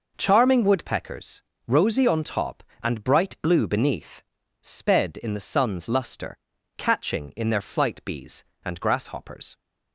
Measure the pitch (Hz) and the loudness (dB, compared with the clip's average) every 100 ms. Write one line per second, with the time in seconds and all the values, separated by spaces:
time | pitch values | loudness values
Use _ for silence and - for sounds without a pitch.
0 | _ - - 208 254 254 202 190 - 90 | _ -6 4 4 6 4 4 2 0 -4
1 | - 65 - - _ _ - 135 214 226 | -4 -12 -10 -14 _ _ 2 4 4 4
2 | 254 160 151 - 69 - - _ 117 113 | 2 2 0 -2 -4 -8 -20 _ -4 -2
3 | 117 147 190 - 160 170 98 104 139 90 | 2 2 2 -4 2 2 2 2 2 0
4 | - - _ _ _ _ - - - 180 | -8 -20 _ _ _ _ -8 -4 2 2
5 | 92 - 113 104 - 156 123 92 98 127 | 2 -4 -4 -4 0 0 0 -2 -2 -2
6 | 123 - 69 - _ _ _ - - 226 | -2 -8 -10 -12 _ _ _ -6 -2 0
7 | - 190 73 - 113 107 - - 135 - | -2 -4 -6 -4 0 0 -2 -2 -2 -2
8 | - 76 78 - _ _ 90 87 110 131 | -8 -8 -6 -10 _ _ -8 -4 -2 -2
9 | - 73 - - - - _ _ _ | -4 -10 -12 -10 -10 -10 _ _ _